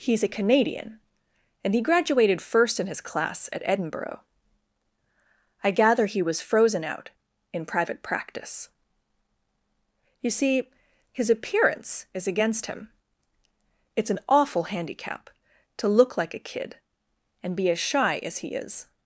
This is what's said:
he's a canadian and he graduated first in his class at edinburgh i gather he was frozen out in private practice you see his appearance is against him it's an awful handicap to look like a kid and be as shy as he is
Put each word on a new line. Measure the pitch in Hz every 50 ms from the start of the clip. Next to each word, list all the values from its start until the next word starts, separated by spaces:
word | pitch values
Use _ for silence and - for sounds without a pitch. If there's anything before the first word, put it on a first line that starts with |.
he's | - - 226 214 -
a | - -
canadian | - 196 202 254 285 254 - - - - - - _ _ _ _ _ _ _ _ _ _ _ _ _ -
and | 196 196
he | 240
graduated | 226 302 330 349 339 - 294 254 226 202 190 165
first | - - - 226 240 226 - -
in | -
his | 196 160 -
class | - - - 160 160 - - - - - -
at | - -
edinburgh | - 196 202 180 156 - - - 50 - - _ _ _ _ _ _ _ _ _ _ _ _ _ _ _ _ _ _ _ _ _ _ _ _ _ _ _ _ -
i | 202
gather | 190 - 214 220 233 - 220
he | 202 214 202 175
was | 165 160 -
frozen | - - - 220 226 226 214 175 156
out | - - - - - _ _ _ _ _ _ _ _ -
in | 170 160
private | - - 180 170 - - -
practice | - - - - - - _ - - - - - - _ _ _ _ _ _ _ _ _ _ _ _ _ _ _ _ _ _ _ _ _ _ _ _ _ _ _ _ _ _ _
you | - 240
see | - - 277 269 262 262 - _ _ _ _ _ _ _ _ _
his | _ - 233 220
appearance | 226 220 - - - 427 466 - - - - - - - - _ _
is | 185 180
against | 196 175 196 214 220 220 - -
him | - - - 214 - _ _ _ _ _ _ _ _ _ _ _ _ _ _ _ _ _ _ _ _ _
it's | - 214 -
an | 196 - _
awful | - 269 294 285 - - 170 165
handicap | - 208 175 170 - - - - - - - _ - _ _ _ _ _ _ _ _ _
to | - -
look | 208 208 220 254 254 -
like | - 165 - -
a | - _
kid | - - - - - - _ _ _ _ _ _ _ _ _ _ _ _ _ -
and | 180 180
be | 170 190 180
as | 170
shy | 170 - - - 277 247 180 151 - -
as | - - -
he | - - -
is | - - - - - - _ _ _ _